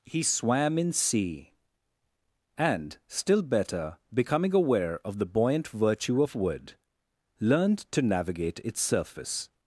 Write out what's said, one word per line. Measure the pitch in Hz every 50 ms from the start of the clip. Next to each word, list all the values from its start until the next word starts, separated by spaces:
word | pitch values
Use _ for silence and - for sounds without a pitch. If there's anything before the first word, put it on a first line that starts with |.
| _
He | - - 165 156
swam | - - - - 113 123 139 147 151 160
in | 165 170 175 160
sea, | - - - - 107 98 87 80 69 67 _ _ _ _ _ _ _ _ _ _ _ _ _ _ _ _ _ _ _ _ _ _
and, | - 151 165 113 85 76 76 - - _
still | _ - - - - 196 214
better, | 180 135 127 107 95 - - 87 80 78 87 _ _ _ 110
becoming | 123 123 - 151 156 180 190 185
aware | 196 175 139 123 101 90 82 85 82 _
of | 110 98 101
the | 101
buoyant | 87 92 110 113 127 143 156 156 -
virtue | - 107 110 107 107 - - - 123 131
of | 147 139 -
wood, | 120 95 87 76 64 - - - _ _ _ _ _ _ _ _ _ _ _ _ _
learned | 107 110 135 165 185 202 214 202 - _
to | - 156
navigate | 135 110 95 90 85 90 87 85 85 82 - - -
its | 113 - -
surface. | - - 123 95 78 - - - 64 - - - - - _ _ _